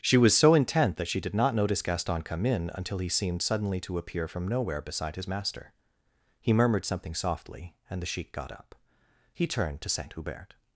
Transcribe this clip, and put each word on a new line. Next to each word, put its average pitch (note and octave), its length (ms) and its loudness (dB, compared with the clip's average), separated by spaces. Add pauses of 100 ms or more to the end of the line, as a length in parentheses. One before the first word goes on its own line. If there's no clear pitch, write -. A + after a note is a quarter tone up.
She - 160 4
was A#2 180 8
so D#3 200 8
intent C3+ 420 4
that F2 100 -4
she - 120 -2
did F2 160 -4
not A#2 180 2
notice G#2 300 0
Gaston E2+ 400 -2
come E2+ 220 -4
in F2+ 280 0
until F#2+ 240 -6
he F#2 100 -4
seemed F2 360 -2
suddenly G#2 380 -2
to F2 180 -4
appear E2 280 -4
from F2+ 200 -6
nowhere G2+ 340 -2
beside D2+ 340 -6
his F#2 120 -8
master. - 460 -8 (680)
He A#2 120 4
murmured A2+ 320 4
something F2 280 -4
softly E2+ 640 -6 (120)
and F#2 140 -6
the F2 60 -4
Sheik - 240 -8
got - 200 -8
up. - 240 -18 (580)
He E3+ 120 0
turned D#2+ 360 -2
to - 80 -8
Saint - 240 -6
Hubert. - 420 -8 (200)